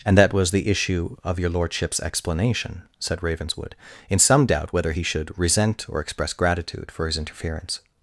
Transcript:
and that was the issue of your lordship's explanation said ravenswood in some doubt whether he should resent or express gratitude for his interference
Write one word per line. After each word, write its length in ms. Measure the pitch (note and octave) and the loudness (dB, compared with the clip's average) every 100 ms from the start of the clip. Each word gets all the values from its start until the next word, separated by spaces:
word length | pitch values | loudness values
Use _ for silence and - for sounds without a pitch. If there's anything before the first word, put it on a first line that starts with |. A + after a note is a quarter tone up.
and 120 | G#2 G2 | 6 6
that 160 | F#2+ | 8
was 180 | G2 F2+ | 4 2
the 160 | G2 G#2 | 2 2
issue 480 | G2 - F2+ F2 B2+ | 0 0 -2 -2 -6
of 160 | F#2 F2+ | -6 -2
your 100 | F2 | 0
lordship's 500 | F2 E2+ - E2+ - | 0 -2 -2 -4 -4
explanation 840 | E2+ - - E2 A#2 A2+ - F2+ - _ | -4 -4 -2 0 0 0 -6 -12 -18 _
said 220 | - D#2+ | -6 -4
ravenswood 540 | E2+ D#2+ D#2 - - - - - - | -2 -4 -6 -8 -10 -14 -20 -20 -2
in 100 | F#2+ | 2
some 260 | - C#3 | 6 6
doubt 280 | B2+ D2+ D2+ | 6 2 2
whether 200 | F2 D#2+ | -2 0
he 120 | D#2 | -2
should 340 | E2 - D#2 - | -2 -4 -6 0
resent 480 | F2 G#2 G#2+ G#2+ - | 2 4 2 0 -4
or 120 | D#2 | -6
express 320 | - - D2+ | -6 -4 -6
gratitude 580 | - F2 F2 E2 - - | 0 0 0 -4 -12 -14
for 160 | - D#2+ | -6 -4
his 100 | D#2+ | -4
interference 640 | D2+ - E2 D#2+ E2 - _ _ | -6 -8 -6 -6 -8 -12 _ _